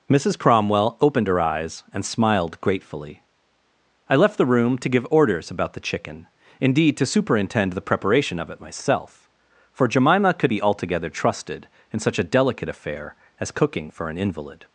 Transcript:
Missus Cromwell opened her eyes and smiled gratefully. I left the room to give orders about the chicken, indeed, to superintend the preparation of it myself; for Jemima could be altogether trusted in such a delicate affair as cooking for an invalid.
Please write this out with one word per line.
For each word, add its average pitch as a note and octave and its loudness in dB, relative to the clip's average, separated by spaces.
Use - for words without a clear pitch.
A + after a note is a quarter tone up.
Missus C#3+ 2
Cromwell G#2+ 2
opened C#3 2
her F2+ 2
eyes D#2+ -4
and G2+ -6
smiled G#2 0
gratefully. D#2 -6
I C3+ 4
left F#3 2
the E3+ 4
room B2 2
to - -4
give B2 0
orders B2 2
about F2 -4
the - -12
chicken, - -10
indeed, C3+ 4
to C#3 2
superintend G#2+ 0
the F#2 -6
preparation G2+ 0
of D#2+ -8
it E2+ -14
myself; - -6
for - 0
Jemima E3 2
could C#3+ 0
be A2 0
altogether F2 -2
trusted - -4
in A2 -4
such - -2
a G#2 -2
delicate A#2+ 0
affair D2 -12
as - -8
cooking F2+ -2
for E2 -8
an D#2 -8
invalid. D#2+ -6